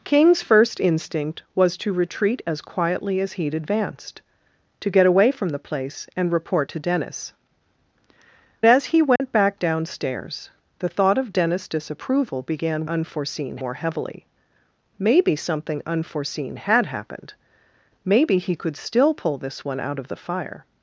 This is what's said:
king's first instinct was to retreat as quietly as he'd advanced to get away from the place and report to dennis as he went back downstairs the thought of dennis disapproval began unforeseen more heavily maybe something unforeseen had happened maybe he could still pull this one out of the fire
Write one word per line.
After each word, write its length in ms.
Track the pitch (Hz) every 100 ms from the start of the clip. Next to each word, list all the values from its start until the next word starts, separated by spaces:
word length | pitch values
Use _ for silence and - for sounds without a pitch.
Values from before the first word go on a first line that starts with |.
king's 380 | - 285 320 349
first 380 | - 214 233 -
instinct 640 | 180 160 - 160 147 - _
was 220 | - 180 -
to 160 | 214
retreat 480 | 180 180 - 208 247 -
as 140 | 151
quietly 580 | - - 170 180 202 190
as 140 | 190
he'd 200 | - 151
advanced 680 | 143 147 214 170 - - - _ _ _ _ _ _
to 80 | 196
get 160 | 190
away 260 | 185 180 226
from 180 | 277 185
the 100 | 143
place 480 | - 143 135 - - -
and 140 | 180
report 380 | 165 165 175 139
to 140 | 165
dennis 540 | 175 175 - - - _ _ _ _ _ _ _ _ _ _ _ _ _ 226
as 200 | 262 -
he 160 | 330
went 300 | 285 240 269
back 260 | 220 196 196
downstairs 920 | 170 160 160 - 135 113 85 - - _ _ _
the 100 | 175
thought 280 | - 190 220
of 140 | 247
dennis 360 | 185 165 180 -
disapproval 760 | 160 - 151 - 269 262 131
began 440 | 131 156 160 156 156
unforeseen 720 | 165 160 156 143 - 135 127
more 160 | 127
heavily 500 | 127 160 160 131 - _ _ _ _ _ _ _ _
maybe 380 | 196 302 359
something 480 | 151 - 156 151 147
unforeseen 720 | - 165 160 151 139 - 139 127
had 300 | - 226 160
happened 480 | 120 104 - - - _ _ _ _ _ _
maybe 360 | - 208 302 185
he 160 | 185
could 220 | 170 165 147
still 360 | - 233 294
pull 240 | 311 165 139
this 260 | 135 -
one 160 | 143 131
out 200 | 135 139
of 80 | 127
the 100 | -
fire 480 | - 180 147 147 _ _